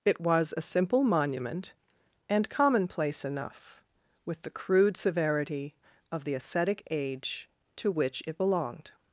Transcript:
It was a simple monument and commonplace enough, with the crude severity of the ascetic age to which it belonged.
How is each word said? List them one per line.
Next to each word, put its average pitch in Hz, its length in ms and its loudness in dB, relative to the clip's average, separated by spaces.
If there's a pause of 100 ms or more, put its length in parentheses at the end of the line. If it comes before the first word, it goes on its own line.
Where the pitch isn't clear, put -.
It - 160 2
was 165 380 2
a 165 40 -4
simple 185 420 2
monument 147 680 0 (540)
and 208 220 0
commonplace 185 720 2
enough, - 600 -8 (420)
with 170 160 -6
the - 80 -10
crude 190 480 2
severity 151 800 -2 (360)
of 156 120 -6
the 147 100 -2
ascetic 175 560 -2
age 135 580 -6 (280)
to 208 160 0
which 147 340 0
it 160 140 -8
belonged. 175 560 -2 (200)